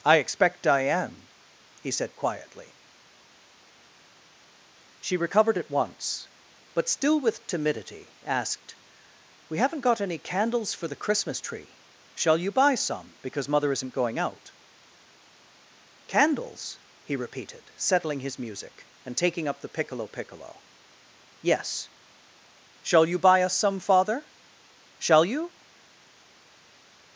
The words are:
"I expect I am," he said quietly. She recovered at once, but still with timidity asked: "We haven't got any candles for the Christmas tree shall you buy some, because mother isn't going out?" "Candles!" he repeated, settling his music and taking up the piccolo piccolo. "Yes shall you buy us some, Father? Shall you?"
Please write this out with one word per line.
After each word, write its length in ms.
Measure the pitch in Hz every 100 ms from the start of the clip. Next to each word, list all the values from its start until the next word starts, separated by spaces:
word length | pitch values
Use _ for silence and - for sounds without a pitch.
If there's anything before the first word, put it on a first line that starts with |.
"I 140 | 151 160
expect 480 | 123 - 180 -
I 160 | 160 139
am," 480 | 135 175 123 87 - - - - - -
he 120 | 135
said 240 | - 117
quietly. 600 | - 131 101 - - 80 - - - - - - - - - - - - - - - - - - - - - - -
She 180 | - 180
recovered 400 | 170 202 214 180
at 120 | -
once, 600 | 143 104 - - - - - - - -
but 160 | - -
still 300 | - 285 311
with 260 | 254 -
timidity 720 | - 165 151 131 98 82 82 -
asked: 540 | 156 131 113 - - - - - - - - - -
"We 120 | 160
haven't 220 | 262 320
got 200 | 247 226
any 160 | 196 165
candles 560 | - 180 226 233 214
for 140 | - 160
the 80 |
Christmas 440 | 143 - 208 - -
tree 380 | - 98 76 - - - -
shall 220 | - 165 165
you 140 | 185
buy 220 | 226 285
some, 460 | 247 - 107 85 -
because 260 | 131 143 131
mother 240 | 147 143
isn't 220 | 135 131
going 240 | 135 120 127
out?" 360 | 165 - - - - - - - - - - - - - - - - - -
"Candles!" 720 | 196 302 247 87 - - - - -
he 120 | -
repeated, 560 | 139 123 131 107 - -
settling 460 | - - 180 160 143
his 180 | 135 -
music 480 | 117 101 - - - _
and 100 | 127
taking 320 | 123 175 170 151
up 140 | 139
the 80 | 131
piccolo 380 | - 151 123 104
piccolo. 560 | 123 104 85 69 - - - - - - - - -
"Yes 480 | 165 160 - - - - - - - - - - - -
shall 220 | - 170
you 140 | 165 175
buy 240 | 185 185
us 120 | 180
some, 240 | - 202 196
Father? 540 | - 185 190 254 - - - - - - - -
Shall 260 | - 156
you?" 300 | 175 277 339 - - - - - - - - - - - - - - - -